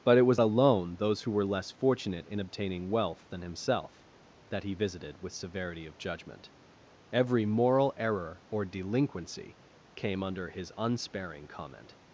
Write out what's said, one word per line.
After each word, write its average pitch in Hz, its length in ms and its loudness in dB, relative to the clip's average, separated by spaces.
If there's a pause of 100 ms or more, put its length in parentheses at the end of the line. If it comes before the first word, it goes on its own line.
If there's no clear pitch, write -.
But 123 140 8
it 127 60 8
was 123 180 6
alone 110 560 4
those 104 260 0
who 120 80 -4
were 104 160 2
less 98 240 -2
fortunate 120 560 -2
in 104 140 -6
obtaining 95 500 -6
wealth 101 400 -2
than 90 120 -10
himself 87 640 -4 (460)
that 98 140 -4
he 98 100 -4
visited 87 480 -4
with 90 100 -8
severity 87 540 -8
of 76 100 -14
judgment; - 540 -10 (640)
every 123 340 4
moral 127 500 4
error 95 540 -2
or 104 160 -2
delinquency 95 920 -4 (400)
came 98 260 -2
under 92 280 -6
his 90 260 -10
unsparing 95 720 -6
comment. 65 480 -16 (180)